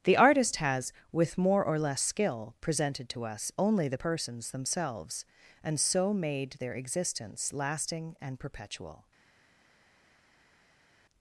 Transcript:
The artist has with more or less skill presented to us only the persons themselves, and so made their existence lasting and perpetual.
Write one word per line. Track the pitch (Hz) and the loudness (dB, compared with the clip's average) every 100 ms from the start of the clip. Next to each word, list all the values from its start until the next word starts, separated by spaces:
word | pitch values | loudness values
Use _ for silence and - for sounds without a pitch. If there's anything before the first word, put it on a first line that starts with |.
The | - 185 | 6 8
artist | 254 294 240 | 8 8 2
has | - 151 131 127 - _ | 0 0 0 -4 -12 _
with | 160 165 - | 2 2 4
more | 185 196 | 4 4
or | 156 156 | 2 0
less | 151 135 | 0 0
skill | - - 202 120 110 - | -2 0 0 -2 -10 -6
presented | - 151 147 - 123 | -2 0 0 -2 -8
to | 117 | -6
us | 113 107 - - | -6 -6 -6 0
only | 196 214 143 | 2 4 2
the | 135 | 0
persons | 170 165 - 120 - | -2 -2 -4 -8 -8
themselves, | 131 131 - 156 110 80 - - _ - - | -6 -2 -2 -2 -4 -8 -10 -10 _ -20 -8
and | - 156 | -4 0
so | - 185 190 | 2 4 2
made | 208 156 139 135 - | 2 0 -2 -4 -6
their | 123 | -6
existence | 117 131 175 175 - 104 - - | -6 -4 -2 -2 -4 -10 -8 -6
lasting | 143 139 151 - 165 160 - | -4 -2 -2 -4 -6 -8 -10
and | 135 131 | -10 -8
perpetual. | 139 - 104 - 82 76 _ _ _ _ _ _ _ _ _ _ _ _ _ _ _ _ _ _ _ _ _ _ | -10 -10 -12 -10 -12 -14 _ _ _ _ _ _ _ _ _ _ _ _ _ _ _ _ _ _ _ _ _ _